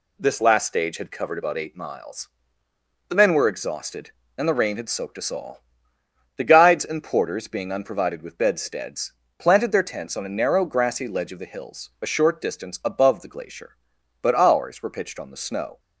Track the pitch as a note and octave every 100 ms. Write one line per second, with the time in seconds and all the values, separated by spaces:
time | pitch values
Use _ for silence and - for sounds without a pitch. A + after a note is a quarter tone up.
0 | _ _ C#3 - A2+ G#2+ - F2+ E2 E2
1 | F#2 - F2 E2 D#2 D2+ D#2 E2+ D#2 C2+
2 | G1+ - - _ _ _ _ _ _ _
3 | _ F3+ G3+ D#3 A#2 G2 F#2 D2+ - E2
4 | C#2+ _ _ - D#3+ C3 G#2+ G#2 A#2 -
5 | E2+ - - D#2+ B1 - _ _ _ _
6 | _ _ _ - A#2+ D#3+ F3 E3+ - D#3
7 | - A#2 E2 G2 - G#2+ F#2 G2 G2 G2+
8 | F2+ E2+ E2 _ A2+ F2 - D2 B1 D2
9 | - _ _ _ E3 G3 A3 G3+ F#3 G#2+
10 | E2 A2 G2 G2+ B2+ F3+ F3 B2+ B2 -
11 | B2 F#2 F2+ F2 F#2 G2+ C2 - - _
12 | - - D#3 E3 G2 - F#2 - A#2 G#2
13 | C3+ G2+ D#2 C#2+ - - - _ _ _
14 | _ _ A#2 B2 G3 F2 B1+ - - F#2+
15 | F2 - C#2 C2+ - G#2+ D2 - _ _